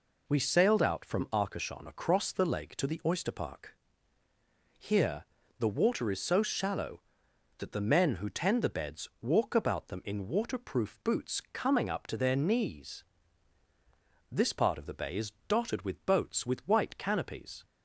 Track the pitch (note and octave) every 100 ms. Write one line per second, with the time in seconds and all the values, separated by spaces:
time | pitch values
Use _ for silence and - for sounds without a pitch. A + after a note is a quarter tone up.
0 | _ _ _ C#3+ - F3 F#3+ G#3+ A#2 E2
1 | - F#2+ - G#2+ G2 - - - D#2+ -
2 | - F#3+ - - F3+ F2 D2+ - C#3 E3
3 | D#3+ F3+ - - D2 - - _ _ _
4 | _ _ _ _ _ _ _ _ - G#3
5 | G#2+ D2 - _ _ _ A2+ A2 G#3+ -
6 | A2+ G2 - F#3 G#3+ - F#3+ F3 D2 -
7 | _ _ _ _ _ _ G2 G#2+ G#2 D#3
8 | F3 F2 G2+ - F3 A3+ D#3+ E2 D2+ D#2
9 | - _ A2+ F3 A#3 A#3 - F2 - F#2
10 | - G2+ F#2+ E3 A#3 B3 - B2+ G#2+ -
11 | - A#3 - - - - C4 C#4 F#2+ E2
12 | - A2 B2+ C3+ D#3+ A#3+ F3 D2+ C#2 -
13 | _ _ _ _ _ _ _ _ _ _
14 | _ _ _ C3 A#3+ - A2 D#2+ D2+ D#2
15 | C#2+ F2+ A2 _ _ A3 A#3 G#2 G2 -
16 | - F#3+ C3 - A#2+ B2+ - G#3+ C3 -
17 | - G#3 - - - - _ _